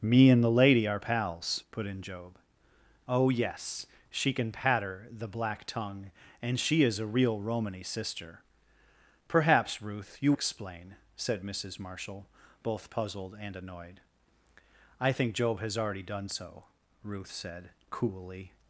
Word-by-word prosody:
"Me 130 Hz, +4 st, +10 dB
and 120 Hz, -2 st, +8 dB
the 115 Hz, -, +5 dB
lady 125 Hz, -2 st, +8 dB
are 105 Hz, 0 st, -1 dB
pals," 105 Hz, -8 st, -2 dB
put 110 Hz, -, -6 dB
in 95 Hz, -1 st, -8 dB
Job. 90 Hz, 0 st, -13 dB, 0.7 s
"Oh, 125 Hz, +1 st, +4 dB
yes; 120 Hz, -4 st, -2 dB, 0.2 s
she 135 Hz, -, 0 dB
can 120 Hz, -4 st, -2 dB
patter 105 Hz, -4 st, 0 dB
the 115 Hz, 0 st, -9 dB
black 110 Hz, 0 st, -5 dB
tongue, 100 Hz, -4 st, -7 dB, 0.3 s
and 120 Hz, +1 st, -2 dB
she 155 Hz, +5 st, +4 dB
is 115 Hz, -8 st, +4 dB
a 110 Hz, -, -4 dB
real 115 Hz, 0 st, +2 dB
Romany 105 Hz, -3 st, -4 dB
sister." 110 Hz, +4 st, -6 dB, 0.9 s
"Perhaps, 160 Hz, -1 st, +5 dB
Ruth, 105 Hz, -1 st, -11 dB
you 145 Hz, +1 st, +5 dB
explain," 95 Hz, -8 st, -3 dB, 0.2 s
said 100 Hz, -, -3 dB
Missus 100 Hz, -1 st, -6 dB
Marshall, 95 Hz, +1 st, -10 dB, 0.3 s
both 110 Hz, -7 st, -5 dB
puzzled 100 Hz, -3 st, -6 dB
and 100 Hz, -2 st, -10 dB
annoyed. 90 Hz, 0 st, -14 dB, 1.0 s
"I 130 Hz, +1 st, +3 dB
think 125 Hz, -4 st, 0 dB
Job 115 Hz, -1 st, 0 dB
has 110 Hz, 0 st, -3 dB
already 105 Hz, -3 st, -3 dB
done 100 Hz, +1 st, -7 dB
so," -, -, -8 dB, 0.4 s
Ruth 100 Hz, -2 st, -10 dB
said, 90 Hz, -1 st, -10 dB, 0.2 s
coolly. 95 Hz, -4 st, -6 dB
105 Hz, 145 wpm, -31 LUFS, 95-115 Hz, 1.0 s, Me